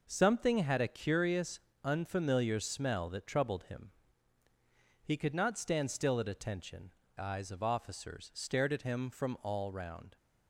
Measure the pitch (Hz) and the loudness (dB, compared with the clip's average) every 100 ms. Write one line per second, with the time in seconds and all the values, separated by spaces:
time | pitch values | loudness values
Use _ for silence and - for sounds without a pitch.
0 | _ - 190 233 247 233 143 131 117 - | _ 6 6 6 4 2 2 2 2 0
1 | 147 165 175 175 170 - _ _ 139 151 | 2 2 4 2 -2 -8 _ _ -2 0
2 | 170 190 151 127 117 107 - - 139 101 | 0 0 4 4 4 0 -2 -2 0 0
3 | 85 95 - 147 123 92 - - 101 _ | -2 -4 -2 0 0 -2 -6 -12 -14 _
4 | _ _ _ _ _ _ _ _ _ _ | _ _ _ _ _ _ _ _ _ _
5 | - 151 151 160 220 202 - 160 139 - | -4 -2 0 0 -2 -2 -2 0 0 0
6 | 147 120 104 98 - 95 - 90 92 _ | 2 2 0 -4 -4 -6 -8 -14 -16 _
7 | _ - 98 98 95 92 110 120 - - | _ -8 -4 -4 -6 -2 0 0 -2 -12
8 | - - - - - 131 139 143 127 123 | -10 -12 -12 -10 -2 2 2 0 -2 -2
9 | 127 - 135 123 104 104 98 95 85 85 | -4 -4 -4 -2 -4 -2 -4 -6 -8 -10
10 | 95 - _ _ | -16 -20 _ _